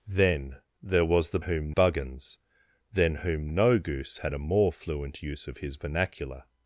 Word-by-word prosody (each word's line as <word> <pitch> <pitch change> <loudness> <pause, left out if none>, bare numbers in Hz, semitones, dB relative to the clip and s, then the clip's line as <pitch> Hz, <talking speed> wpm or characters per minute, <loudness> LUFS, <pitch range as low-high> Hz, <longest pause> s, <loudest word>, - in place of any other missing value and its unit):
Then 90 -9 +2 0.2
there 85 - +3
was 85 0 +3
the 95 - -1
whom 80 -3 -4
Buggins, 70 -6 +1 0.6
than 80 -2 +3
whom 80 -2 -4
no 115 +5 +6
Goose 75 -7 -5
had 75 -1 -4
a - - -3
more 90 +9 +3
fluent 75 -3 -7
use 75 -1 -7
of - - -10
his 70 -1 -7
vernacular. 75 -4 -4
75 Hz, 160 wpm, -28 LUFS, 70-90 Hz, 0.6 s, no